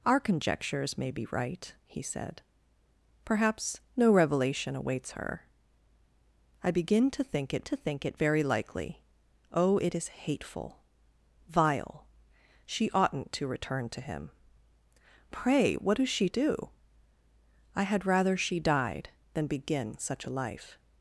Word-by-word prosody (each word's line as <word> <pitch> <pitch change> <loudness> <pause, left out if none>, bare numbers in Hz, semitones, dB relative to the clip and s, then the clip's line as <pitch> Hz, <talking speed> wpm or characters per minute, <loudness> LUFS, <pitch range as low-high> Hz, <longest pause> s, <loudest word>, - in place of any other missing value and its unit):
"Our 250 +3 +7
conjectures 145 - -1
may 130 - -3
be 115 -3 -7
right," 170 +10 -5
he - - -10
said. - - -7 0.8
"Perhaps 220 0 +1
no 235 -3 +7
revelation 145 -7 +4
awaits 130 -1 -4
her." - - -8 1.2
"I - - +3
begin 210 +10 +4
to 280 - -2
think 145 - -4
it - - -3
to 290 - -3
think 150 - -5
it - - -4
very 155 0 +3
likely. 135 -3 -3 0.5
Oh, 185 +4 +5
it 175 - 0
is 170 -1 -6
hateful, 150 -3 -7 0.6
vile! 155 -5 +1 0.6
She 220 -2 0
oughtn't 190 -8 +2
to 145 - -2
return 130 -2 -4
to 115 - -8
him." - - -10 1.0
"Pray, 255 0 +4
what 205 +6 +1
is 260 - +3
she 205 -7 +3
do?" 240 +11 0 1.1
"I 200 - +2
had 200 -1 0
rather 190 0 +4
she 180 -1 0
died 145 -6 +1 0.2
than 155 -2 0
begin 140 -5 -3
such 135 -1 -5
a - - -7
life!" 130 -6 -6
165 Hz, 135 wpm, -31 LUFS, 135-205 Hz, 1.2 s, Our